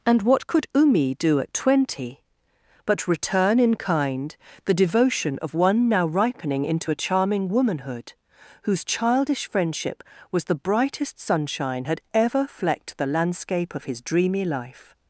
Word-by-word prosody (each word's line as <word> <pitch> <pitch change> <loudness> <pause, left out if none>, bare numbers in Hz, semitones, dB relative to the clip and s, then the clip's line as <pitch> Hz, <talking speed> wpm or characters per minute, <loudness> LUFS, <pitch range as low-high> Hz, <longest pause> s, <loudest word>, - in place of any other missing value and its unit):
And 235 -2 +4
what 260 +4 +3
could 325 -2 +1
Umi 220 - +4
do 155 -1 +2
at 135 - -6
twenty 265 - +1 0.6
but 210 -2 0
return 190 +6 +2
in 235 -2 +4
kind 145 -7 -2 0.3
the 195 - +3
devotion 190 - +2
of 160 -1 -7
one 190 +8 +3
now 205 -6 +3
ripening 165 - -1
into 160 +1 -2
a 155 - +1
charming 190 +4 0
womanhood, 155 - -2 0.5
whose 195 -4 -1
childish 260 +4 +1
friendship 170 -6 -3 0.3
was 180 -3 -1
the 180 - 0
brightest 235 - -2
sunshine 135 -5 -2
had 160 +3 -3
ever 235 +5 +2
flecked 180 - -4
the 140 - -1
landscape 175 +3 -2
of 145 - -8
his 120 -3 -7
dreamy 185 +6 +1
life? 130 -7 -7
180 Hz, 145 wpm, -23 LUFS, 150-230 Hz, 0.6 s, And